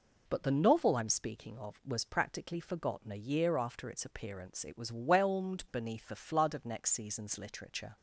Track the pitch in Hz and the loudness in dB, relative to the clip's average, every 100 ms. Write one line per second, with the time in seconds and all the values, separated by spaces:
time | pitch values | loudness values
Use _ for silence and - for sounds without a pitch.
0 | _ _ - 135 139 139 196 330 233 127 | _ _ -6 -2 2 6 8 8 6 4
1 | 110 - 117 110 117 113 107 - 135 117 | 2 -2 -2 -8 -12 -10 -10 -10 -4 -2
2 | - - - - - 170 - 170 135 - | 0 0 0 -2 -6 -6 -4 -2 -2 -4
3 | 107 104 113 147 170 151 120 - 120 - | -8 -8 0 2 4 2 0 -4 -8 -8
4 | - - - 98 92 - - 110 113 117 | -10 -8 -8 -8 -10 -10 -10 -8 -6 -4
5 | 127 180 196 190 185 185 - 127 113 113 | 6 6 6 2 -2 -4 -4 -4 -4 -6
6 | - 107 - 156 156 151 120 113 - - | -8 -12 0 2 4 0 -6 -4 -2 -2
7 | 107 110 104 - 101 - 90 - 104 104 | -4 -6 -6 -8 -8 -10 -10 -10 -10 -12